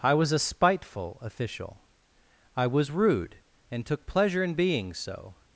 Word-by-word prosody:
I 140 Hz, -, +6 dB
was 160 Hz, 0 st, +3 dB
a 155 Hz, -, +3 dB
spiteful 180 Hz, +5 st, +1 dB
official. -, -, -8 dB, 0.8 s
I 125 Hz, -, +3 dB
was 140 Hz, +3 st, +2 dB
rude 170 Hz, -, +2 dB, 0.3 s
and 120 Hz, -1 st, -6 dB
took 150 Hz, -1 st, -4 dB
pleasure 185 Hz, -1 st, +2 dB
in 175 Hz, -3 st, -2 dB
being 155 Hz, -, +1 dB
so. -, -, -9 dB
155 Hz, 150 wpm, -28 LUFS, 130-185 Hz, 0.8 s, I